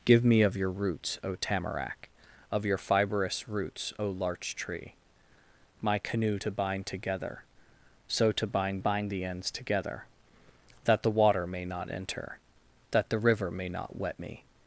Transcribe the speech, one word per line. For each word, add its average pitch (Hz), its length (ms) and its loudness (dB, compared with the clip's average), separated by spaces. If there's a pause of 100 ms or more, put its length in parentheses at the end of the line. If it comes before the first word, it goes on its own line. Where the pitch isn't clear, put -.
"Give 117 220 8
me 113 160 8
of 101 160 4
your 95 140 0
roots, 95 520 -4
O 95 120 -4
Tamarack! 87 720 -4 (420)
Of 104 140 0
your 98 140 2
fibrous 101 680 2
roots, - 520 -4
O 104 80 0
Larch 92 480 -4
tree! - 400 -8 (840)
My 104 200 0
canoe 107 400 0
to 104 120 -4
bind 98 360 -2
together, - 580 -6 (640)
So 110 240 4
to 107 160 -2
bind 98 340 -2
bind 104 320 0
the 92 140 -2
ends 92 260 -6
together 101 540 -4 (800)
That 110 180 4
the 110 100 2
water 104 360 4
may 90 160 -6
not 90 260 -6
enter, - 500 -8 (520)
That 110 180 4
the 113 80 0
river 107 320 4
may 92 200 -6
not 90 260 -6
wet 90 240 -4
me!" 82 240 -12 (240)